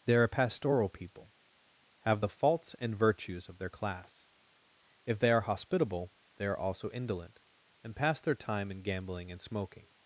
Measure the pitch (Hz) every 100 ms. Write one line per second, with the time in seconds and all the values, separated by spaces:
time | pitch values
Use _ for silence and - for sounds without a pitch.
0 | - 120 117 - 123 - 143 139 101 -
1 | 90 - - _ _ _ _ _ _ _
2 | 113 107 104 - 139 165 - - 120 104
3 | 110 104 - 87 - 90 92 - 104 90
4 | 90 - _ _ _ _ _ _ _ _
5 | - 110 120 117 110 101 - 185 127 90
6 | 92 _ _ _ 101 98 95 95 107 120
7 | 123 92 87 - _ _ _ _ 117 107
8 | 151 156 - 143 - 104 101 95 95 92
9 | 95 90 87 90 - 110 98 - - _